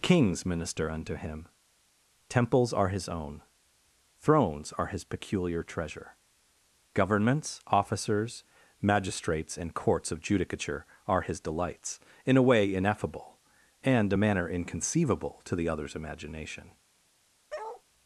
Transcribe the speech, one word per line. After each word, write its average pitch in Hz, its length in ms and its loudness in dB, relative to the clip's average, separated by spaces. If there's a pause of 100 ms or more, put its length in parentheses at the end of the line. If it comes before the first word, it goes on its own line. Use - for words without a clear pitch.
Kings 120 460 4
minister 82 420 -4
unto 78 260 -6
him, 80 320 -10 (800)
temples 123 460 4
are 98 140 4
his 95 200 -2
own, 78 360 -8 (720)
thrones 101 560 2
are 85 140 -2
his 92 160 -6
peculiar 87 580 -2
treasure. - 560 -8 (800)
Governments, 107 720 2
officers, 104 760 0 (380)
magistrates 95 760 0
and 82 160 -8
courts - 360 0
of 82 80 -6
judicature 82 680 -2 (220)
are 92 140 4
his 82 180 -6
delights, 82 600 -6 (260)
in 131 100 4
a 131 60 6
way 110 320 4
ineffable, 95 680 -2 (440)
and 113 300 4
a 98 40 4
manner 98 320 2
inconceivable 90 1000 -2
to - 100 -4
the 82 140 0
other's 76 260 -6
imagination. 78 800 -12 (1300)